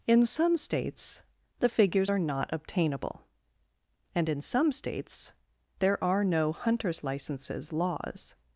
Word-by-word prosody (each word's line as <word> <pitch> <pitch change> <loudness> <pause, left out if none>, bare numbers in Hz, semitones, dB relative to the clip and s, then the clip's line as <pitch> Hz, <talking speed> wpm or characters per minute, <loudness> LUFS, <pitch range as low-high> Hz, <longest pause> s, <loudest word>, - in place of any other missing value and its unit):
In 235 +1 +7
some 335 +8 +3
states 300 - -2 0.4
the 245 - +4
figures 195 -3 +4
are 200 0 +3
not 145 -6 -1
obtainable, 160 -2 -2 0.9
and 165 -2 +1
in 145 -2 -1
some 290 - +3
states 270 +1 -4 0.5
there 195 +1 +3
are 190 +3 +3
no 160 -5 +2
hunters' 210 -6 -1
licenses 140 +2 -5
laws. 170 0 -3
180 Hz, 125 wpm, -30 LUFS, 155-230 Hz, 0.9 s, In